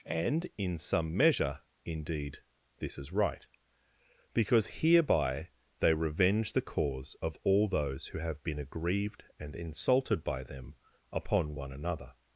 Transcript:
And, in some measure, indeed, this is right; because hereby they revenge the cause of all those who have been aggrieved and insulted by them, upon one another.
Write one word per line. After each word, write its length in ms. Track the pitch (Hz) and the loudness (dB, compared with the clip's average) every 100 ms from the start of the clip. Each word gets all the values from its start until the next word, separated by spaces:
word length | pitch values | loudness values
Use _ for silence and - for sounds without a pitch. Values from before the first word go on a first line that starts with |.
And, 420 | - 85 92 156 - - | -4 -2 0 -2 -4 -4
in 200 | 95 85 | -2 -2
some 380 | - 90 80 | 0 0 0
measure, 460 | 90 156 143 71 69 _ _ | 2 2 2 -2 -4 _ _
indeed, 540 | - 80 78 78 71 - _ _ _ _ | -6 -6 -4 -4 -4 -10 _ _ _ _
this 180 | 71 - | -8 -8
is 140 | 71 | -4
right; 360 | 95 92 65 - _ _ _ _ _ _ _ _ | 0 0 -2 -18 _ _ _ _ _ _ _ _
because 340 | - 110 117 104 | -2 4 4 2
hereby 840 | - 160 170 151 82 67 67 85 _ _ _ | 0 4 4 6 2 2 -2 -8 _ _ _
they 140 | 87 | 2
revenge 600 | 80 80 78 92 104 110 | 4 0 2 2 4 0
the 100 | - | -2
cause 540 | - - 73 65 67 - | -2 0 0 -2 -8 -4
of 160 | 82 - | -6 -2
all 240 | 98 98 107 | 2 4 4
those 400 | 85 71 69 - | 2 0 -4 -6
who 100 | 80 | -4
have 260 | 80 76 | -4 -4
been 160 | 78 73 | -4 -4
aggrieved 640 | 69 82 85 101 104 - - _ | -6 -2 0 0 -2 -8 -20 _
and 160 | 73 | -10
insulted 680 | 62 85 76 - 131 - 92 | -6 -6 -2 2 2 2 -2
by 200 | 78 65 | 0 -4
them, 320 | 65 67 64 - _ _ _ | -6 -10 -10 -14 _ _ _
upon 440 | - - 101 78 | -6 0 0 0
one 180 | 73 67 | -4 -6
another. 440 | 69 82 80 64 - _ | -4 -4 -4 -8 -18 _